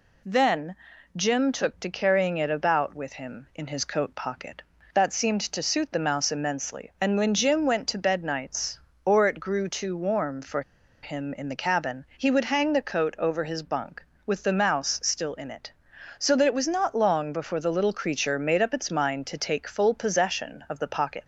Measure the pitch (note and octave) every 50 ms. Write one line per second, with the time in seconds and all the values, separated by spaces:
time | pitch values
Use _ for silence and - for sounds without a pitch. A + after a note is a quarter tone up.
0 | _ _ _ _ _ F#3+ G3 B3+ C4+ A#3+ F3+ D3+ D3 E3 F#3+ _ - - - -
1 | - _ _ E3+ F3+ A3 A#3+ B3 C4+ C#4 B3+ - G3 E3 - - - F3+ - -
2 | G#3 F#3+ F#3+ G3 F#3+ F3+ F3 E3 D3+ D3 D3+ D3+ E3+ E3+ E3 D3+ C#3+ - - D3
3 | C#3 C3+ - - C3+ B2+ A2+ A2 C3+ _ _ - D#3 C#3 D3 C#3 - - - D#3
4 | C#3+ - _ - - C3 B2+ - - - - - - _ _ _ _ - _ G3
5 | F#3+ F#3+ - - - A3 G#3+ G3+ - - - F3+ E3 - - D4+ D#4 - - D#3+
6 | D#3 D3 C#3+ C#3+ C#3 - D3+ D3 D3 D3 C#3+ C#3 - - - C2 - - _ _
7 | F#3+ G3 G3+ G3+ G#3 A3 G#3 G3 A#3 C4+ D4+ D#4+ D#4 C4+ A#3 G#3+ - - - G3+
8 | - F#3+ F#3+ F3+ E3+ D#3 C#3+ C3+ C3 - - - - - - - - _ _ _
9 | _ F#3+ G3+ G#3+ G#3 G3 - D#3+ - F#3+ G3 G3+ G3 F#3 - - G3+ G3 F3+ E3+
10 | F3 F#3+ A3 F3+ E3 C#3+ C3+ C3+ C3+ - - C#3+ C#3 _ _ _ _ _ _ _
11 | - - D3 C#3+ C#3 C#3+ C#3 - C#3+ C#3 C3 - - F3+ F#3 F3 D3+ C3+ B2 C3
12 | C#3 _ - _ - C4+ B3+ C4+ A#3 - C#4 C#4+ C#4+ D4+ D4+ C#4+ - - - E3+
13 | D#3+ D#3 - - - E3 D#3+ E3 D#3+ D#3 E3 D#3+ D#3+ - D#3 C3+ G#2+ - - -
14 | - _ _ _ _ - G3 - - G3+ F#3+ F#3+ G#3 G3 D#3+ C#3 C#3 - - -
15 | - - - - E3 D3 C3+ - C#3+ C3 A2+ - - - _ _ _ _ - -
16 | - - - - - - C#4+ B3+ C#4+ C#4+ A#3 C4+ B3+ D4+ F4 F#4 G4 - - A3+
17 | G#3+ G3+ E3+ D#3 D3+ D3+ D3 E3 D3+ - F3 D#3+ D3 E3+ E3 F3+ G3 G#3 G3+ -
18 | - E3+ D3 - - C#3+ C#3 C#3 C#3+ D3+ E3 F3 A3 A#3 - C4 - - F3 D3+
19 | C#3+ C#3 C#3 C#3 C3+ - - D#3 - - D#3+ C#3+ - - - - G3+ A3 A#3 -
20 | - G#3+ F#3 F3+ F#3 F#3+ - - - - - - - - D#3 - D3+ - - -
21 | D3 C#3 - - -